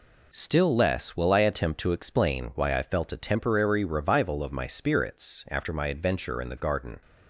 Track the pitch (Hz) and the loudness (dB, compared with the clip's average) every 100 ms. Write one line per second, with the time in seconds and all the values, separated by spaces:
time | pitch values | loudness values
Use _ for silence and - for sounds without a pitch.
0 | _ - - - - 156 180 117 95 62 | _ -20 -10 -4 2 4 4 4 4 2
1 | - - 85 98 107 - 85 78 90 87 | -2 0 4 6 4 2 -2 0 -2 -2
2 | - - 87 65 58 60 71 65 67 90 | 0 0 0 0 -6 -2 0 0 -2 -2
3 | 80 - - 107 123 107 104 104 95 78 | -2 -8 -2 -2 0 2 2 2 0 -2
4 | 73 139 92 73 71 67 64 - 143 143 | 2 2 0 -2 -4 -6 -6 -4 0 0
5 | 60 - - - - 69 - 78 73 69 | 0 -4 -4 -4 -4 -6 -4 -4 -4 -2
6 | 90 92 - 62 62 62 78 71 62 50 | -2 -2 -4 -6 -6 -4 -2 -2 -6 -16
7 | _ - | _ -20